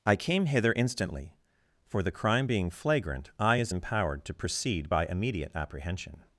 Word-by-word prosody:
I 105 -1 +6
came 180 - +2
hither 120 -5 +4
instantly, 105 - -2 0.5
for - - -1
the - - -1
crime 115 +5 +2
being 100 -8 0
flagrant, 85 - -1
I 115 +3 +5
is 115 -5 +1
empowered 75 -5 -2
to - - -7
proceed 75 -2 -2
by 80 +1 +2
immediate 90 - -3
apprehension." 90 +2 -7
105 Hz, 160 wpm, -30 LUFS, 85-120 Hz, 0.5 s, I